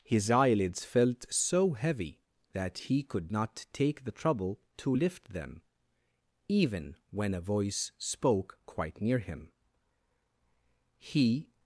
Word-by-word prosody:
His 110 -1 +2
eyelids 110 -8 +4
felt 120 0 +2
so 185 0 +4
heavy 120 - -3 0.3
that 95 -1 -5
he 135 +2 +2
could 105 -9 -6
not 110 +1 -3
take 140 -1 0
the - - -5
trouble 105 -10 -1 0.2
to 135 -2 0
lift 175 +7 -1
them - - -10 0.9
even 105 - +1 0.2
when 100 -1 -2
a 90 - -5
voice 100 +1 -1
spoke 95 0 0
quite - - -7
near 125 +4 +2
him. 90 -7 -11 1.5
He 130 +1 +1
115 Hz, 125 wpm, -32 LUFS, 95-135 Hz, 1.5 s, eyelids